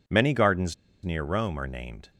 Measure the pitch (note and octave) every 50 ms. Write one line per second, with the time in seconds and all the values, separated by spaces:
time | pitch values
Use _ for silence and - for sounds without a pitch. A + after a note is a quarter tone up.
0 | _ _ F2 G#2+ B2 D3 C#3+ A#2 A2 G2+ F#2+ F2+ F#2 E2+ - _ _ _ _ _
1 | - F2+ E2 D#2+ D2 D2 F2+ G#2+ A2+ G2+ D#2+ C#2 C2+ C2 B1+ B1 B1 B1 A1+ G#1+
2 | - - _